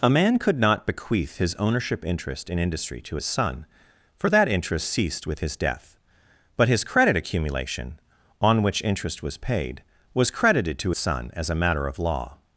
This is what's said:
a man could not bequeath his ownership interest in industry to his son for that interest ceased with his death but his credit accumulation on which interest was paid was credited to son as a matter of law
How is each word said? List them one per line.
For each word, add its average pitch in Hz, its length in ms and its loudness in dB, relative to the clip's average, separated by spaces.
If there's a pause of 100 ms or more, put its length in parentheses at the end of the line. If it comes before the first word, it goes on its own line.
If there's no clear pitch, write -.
a 123 60 6
man 196 300 4
could 175 200 2
not 107 280 4
bequeath - 500 -2
his 85 180 0
ownership 113 480 0
interest 82 460 -4
in 87 80 -2
industry 82 440 -2
to - 160 -8
his 73 100 -6
son 78 400 -4 (520)
for - 120 -2
that 208 180 4
interest 87 440 -2
ceased - 360 -2
with 78 140 -4
his 78 160 -4
death - 400 -4 (580)
but 135 140 2
his 120 160 2
credit 240 320 4
accumulation 71 840 -4 (420)
on 110 220 4
which 101 180 0
interest 95 420 -4
was 71 140 -6
paid 73 460 -4 (320)
was 127 160 2
credited 113 480 0
to 92 160 -2
son 64 400 -4
as 82 140 -4
a 82 60 0
matter 80 320 0
of 69 100 -6
law 78 400 -4 (200)